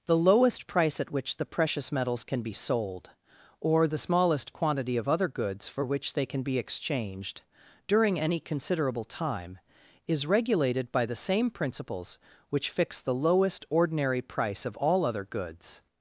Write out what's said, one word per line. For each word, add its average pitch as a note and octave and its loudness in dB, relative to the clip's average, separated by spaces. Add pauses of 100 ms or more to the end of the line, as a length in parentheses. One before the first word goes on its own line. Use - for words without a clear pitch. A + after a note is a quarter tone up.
The E3 4
lowest G#3 6
price D#3+ 2
at - -4
which C#3 -4
the D3 -2
precious - -2
metals B2 0
can B2+ -2
be A2 -6
sold, G2+ -4 (480)
or D#3+ 4
the D3+ -2
smallest F3 2
quantity C#3 0
of A2+ 0
other E3+ 2
goods G2+ -4
for - -4
which C#3 -4
they C#3 0
can C3+ -4
be C3 0
exchanged, G#2 -6 (480)
during G#3 4
any D#3 0
considerable C#3 -2
time, F#2+ -6 (480)
is D3 -2
regulated D#3+ 2
by B2 2
the A2+ -4
same A3 0
principles A#2+ -6 (300)
which - -2
fix - -2
the B2+ 0
lowest F3+ 2
ordinary D#3 2
price A2 -4
of A2 -4
all F3 2
other G#2+ -2
goods. F2 -8 (200)